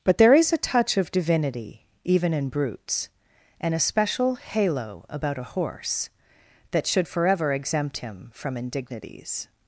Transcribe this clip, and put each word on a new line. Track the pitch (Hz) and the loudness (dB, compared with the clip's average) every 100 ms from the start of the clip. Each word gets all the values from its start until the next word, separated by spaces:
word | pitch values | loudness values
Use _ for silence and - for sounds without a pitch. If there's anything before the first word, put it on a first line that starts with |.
But | - 180 | 2 6
there | 226 | 8
is | 294 320 | 8 6
a | 320 | 0
touch | - 165 - - | 0 0 2 0
of | 175 | 0
divinity | 185 160 165 147 120 104 107 _ _ | 0 2 2 2 -4 -10 -14 _ _
even | - 180 170 | 2 2 4
in | 156 135 | 0 0
brutes, | 143 135 - - - - _ _ _ _ _ | -2 -2 -4 -6 -6 -6 _ _ _ _ _
and | 170 | -2
a | 160 | 0
special | - - 208 - 254 | 0 0 0 0 0
halo | 254 - 220 196 139 110 90 - | -2 -4 0 0 0 -4 -12 -10
about | 139 147 139 | -6 -4 -4
a | |
horse, | 120 190 147 - - - - _ _ _ _ _ _ | -6 -4 -4 -6 -8 -6 -8 _ _ _ _ _ _
that | 165 - | -2 0
should | 196 170 | -2 0
forever | 175 175 185 151 | 0 2 2 0
exempt | 139 139 156 143 - | -2 -2 -2 -2 -6
him | 117 95 117 | -10 -12 -16
from | - 139 | -10 -6
indignities. | 127 123 139 127 117 - - - - - _ | -6 -4 -6 -6 -12 -12 -14 -10 -10 -10 _